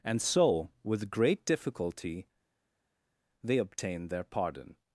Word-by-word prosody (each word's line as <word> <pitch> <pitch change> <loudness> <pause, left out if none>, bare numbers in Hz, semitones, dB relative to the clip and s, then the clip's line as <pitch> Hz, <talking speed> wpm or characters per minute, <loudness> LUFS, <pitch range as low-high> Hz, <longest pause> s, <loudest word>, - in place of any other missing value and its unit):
And 115 0 0
so, 95 - +4
with 105 -1 -2
great 115 - +3
difficulty, 90 - -3 1.2
they 125 +3 +2
obtained 90 -5 -3
their 90 0 -4
pardon. - - -5
105 Hz, 110 wpm, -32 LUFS, 90-120 Hz, 1.2 s, so